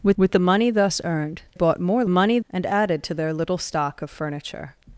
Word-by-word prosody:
With 200 -1 +4
with 190 -1 +3
the 200 - +4
money 195 +7 +4
thus 200 -6 +2
earned 160 -1 -4
bought 165 -2 +1
more 215 +8 +1
money 195 +7 +4
and 185 0 -4
added 200 -7 0
to 170 - -5
their 160 -1 -3
little 165 +3 -2
stock 150 -3 -4
of 150 - -8
furniture. 150 -2 -9
180 Hz, 205 wpm, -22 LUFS, 160-200 Hz, -, With